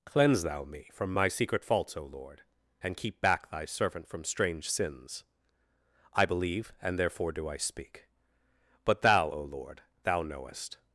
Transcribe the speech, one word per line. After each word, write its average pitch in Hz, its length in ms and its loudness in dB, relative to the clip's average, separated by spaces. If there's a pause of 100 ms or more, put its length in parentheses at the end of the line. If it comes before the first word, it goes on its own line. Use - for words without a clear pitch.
"Cleanse 143 380 4
thou 73 220 -4
me - 260 -14
from 95 220 -4
my 95 160 4
secret - 360 0
faults," 98 320 0
O 78 80 -8
Lord, 67 380 -14 (400)
"and 92 140 -4
keep - 240 -6
back 92 300 2
thy 80 160 -6
servant 87 420 -2
from 82 160 -10
strange 82 480 -2
sins." 69 540 -6 (880)
"I 101 120 4
believe, 90 560 -2
and 90 180 -2
therefore 85 340 0
do 78 160 -6
I 73 80 -6
speak." - 520 -8 (760)
But - 180 2
thou, 95 280 6
O 76 140 -4
Lord, 69 400 -10 (220)
thou 87 180 2
knowest. 69 560 -10 (160)